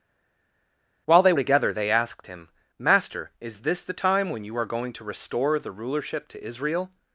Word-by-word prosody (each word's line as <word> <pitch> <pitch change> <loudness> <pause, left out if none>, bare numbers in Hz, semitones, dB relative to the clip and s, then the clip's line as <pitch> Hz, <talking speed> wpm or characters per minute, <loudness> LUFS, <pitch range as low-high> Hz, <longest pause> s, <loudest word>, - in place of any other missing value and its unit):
While 170 +2 +8
they 190 -1 +6
together 140 +1 +3
they 105 -1 -2
asked 115 +1 +1
him, 85 -3 -14 0.3
"Master, - - +2
is 115 -3 -12
this 175 +6 -2
the - - -5
time 190 0 +1
when 105 -2 -7
you 110 +3 -10
are 120 - 0
going 120 +1 -5
to 110 - -12
restore 135 +8 -2
the - - -9
rulership 140 +8 -5
to - - -14
Israel?" 150 +10 -4
125 Hz, 175 wpm, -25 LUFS, 110-160 Hz, 0.3 s, While